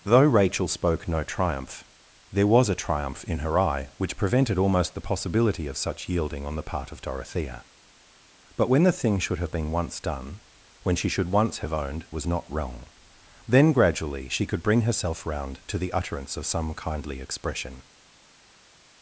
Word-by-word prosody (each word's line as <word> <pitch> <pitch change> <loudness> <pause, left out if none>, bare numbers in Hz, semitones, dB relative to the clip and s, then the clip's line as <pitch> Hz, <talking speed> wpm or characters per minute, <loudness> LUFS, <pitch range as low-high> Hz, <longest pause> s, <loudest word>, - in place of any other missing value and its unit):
Though 120 +6 +8
Rachel 105 - +5
spoke 85 -2 0
no 80 -2 -1
triumph, 65 -2 -3 0.5
there 100 +1 +4
was 120 +2 +6
a 90 -2 0
triumph 75 -5 -3
in 80 - -3
her 80 +4 +1
eye, 70 -7 0
which - - -3
prevented 115 0 +2
almost 95 -2 +2
the - - -9
possibility 110 -9 0
of 70 - -7
such - - -4
yielding 75 -5 -2
on 75 +1 -6
the 80 - -5
part - - -7
of - - -14
Dorothea. 65 -9 -6 0.9
But - - +2
when 130 +5 +6
the 185 +1 +7
thing 110 - +1
should - - -1
have 85 -1 -4
been 80 -2 -3
once 85 +1 -2
done, - - -7 0.4
when 90 - +1
she 85 - 0
should 90 -3 -1
once 105 +2 +2
have 80 - -6
owned 75 +1 -4
was 80 -2 -5
not 85 0 -2
wrong, 65 -5 -7 0.5
then 145 +5 +7
gradually 80 - +2
she - - 0
could 80 - -4
bring 110 +2 +4
herself 90 -8 -1
round 70 -4 -6
to - - -3
the 90 0 -4
utterance 70 -1 -4
of - - -6
some 80 -1 -1
kindly 75 -4 -6
expression. 65 0 -6
85 Hz, 180 wpm, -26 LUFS, 75-100 Hz, 0.9 s, Though